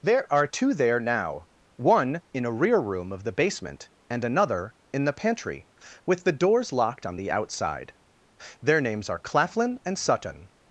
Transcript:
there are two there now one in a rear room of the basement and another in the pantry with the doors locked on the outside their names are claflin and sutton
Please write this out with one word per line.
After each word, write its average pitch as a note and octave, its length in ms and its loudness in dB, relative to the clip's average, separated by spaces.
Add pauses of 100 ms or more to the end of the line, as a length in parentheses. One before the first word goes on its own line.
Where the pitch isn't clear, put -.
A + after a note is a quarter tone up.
there A3 300 2
are D3 140 4
two C4+ 260 0
there A#2+ 260 2
now G#2 480 -2 (280)
one D3+ 480 2 (100)
in C3 100 -2
a A#2+ 80 0
rear F#3 280 4
room F#2+ 320 -4
of F#2+ 120 -10
the G#2+ 80 -4
basement F#2 600 -4 (180)
and A#2+ 140 -2
another A#2+ 500 0 (200)
in C#3 100 0
the D3 80 2
pantry C#3 560 -4 (380)
with F3+ 180 0
the F#3 80 4
doors G3+ 400 2
locked B2 340 0
on F2+ 120 -6
the G2 160 -6
outside D#2+ 640 -4 (680)
their D3+ 180 4
names G#2+ 300 -2
are F2 80 -2
claflin A#3 680 0
and F#3 100 -4
sutton E2+ 540 -2 (200)